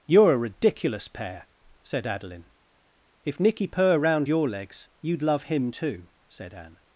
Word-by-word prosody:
"You're 195 +3 +8
a - - +2
ridiculous 115 -6 -1
pair," - - -11 0.4
said - - -5
Adeline. 90 -4 -8 0.8
"If 145 +1 -6
Nicky 210 0 +2
purr 185 -3 +3
round 155 -2 +2
your 155 0 +2
legs, 100 -3 -10
you'd 165 0 -3
love 150 -1 +1
him, 140 -7 -1
too," 105 - -6 0.2
said - - -13
Anne. 80 -1 -18
145 Hz, 155 wpm, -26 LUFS, 100-160 Hz, 0.8 s, You're